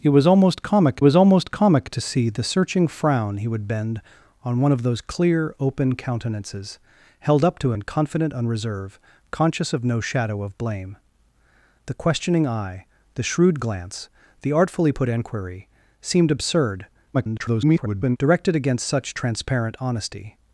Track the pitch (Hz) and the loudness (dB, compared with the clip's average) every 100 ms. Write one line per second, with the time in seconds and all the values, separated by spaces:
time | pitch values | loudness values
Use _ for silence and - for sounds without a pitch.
0 | 147 143 147 190 190 - - 208 156 - | 6 6 6 6 6 2 0 2 2 4
1 | 143 160 196 190 - - 208 143 - - | 4 6 6 6 2 2 4 4 0 -8
2 | - 131 117 107 117 185 185 190 165 - | -4 -2 0 -2 -2 -2 0 2 0 2
3 | 156 131 104 101 113 113 101 110 110 110 | 0 2 0 -4 -4 -4 -4 -4 -4 -6
4 | _ _ _ _ 123 120 143 135 120 117 | _ _ _ _ -4 0 2 2 0 -2
5 | - - 175 165 156 - 139 - 131 123 | -6 0 2 2 -2 -2 -4 0 -2 -2
6 | - 117 117 104 101 101 101 - _ _ | -4 -4 -4 -6 -8 -12 -14 -18 _ _
7 | _ _ - 147 170 - 131 110 - - | _ _ 2 4 2 0 -2 -2 -4 -4
8 | 151 160 160 135 117 113 113 101 98 _ | -2 -2 -4 -2 -4 -4 -6 -8 -10 _
9 | _ _ _ - 160 - 170 147 123 117 | _ _ _ 0 0 0 -4 -2 0 -2
10 | - 135 113 104 101 - 113 101 95 101 | -2 -2 -2 -4 -8 -6 -6 -6 -10 -16
11 | _ _ _ _ _ _ _ _ - - | _ _ _ _ _ _ _ _ -12 -4
12 | 170 151 - 170 147 113 98 92 _ _ | -2 -2 0 0 0 -2 -6 -10 _ _
13 | _ - 113 - 180 151 120 95 90 - | _ -8 -4 2 2 2 -4 -6 -10 -16
14 | - _ _ _ 135 151 185 - 160 135 | -18 _ _ _ -2 0 0 2 0 0
15 | 123 117 113 110 92 92 - _ _ _ | -2 -2 -6 -8 -10 -12 -20 _ _ _
16 | - 180 165 147 - 170 120 95 - _ | 0 2 2 2 0 0 0 -4 -12 _
17 | _ 135 113 110 - 113 147 165 110 98 | _ -2 -2 -6 -2 2 4 2 0 -2
18 | 131 123 143 170 - 160 135 123 - 139 | -2 0 2 2 2 0 0 -2 -2 -4
19 | - - 123 110 - 127 113 - 127 117 | -4 -6 -4 -4 -4 -2 -4 -6 -6 -4
20 | - 98 104 _ _ | -6 -12 -16 _ _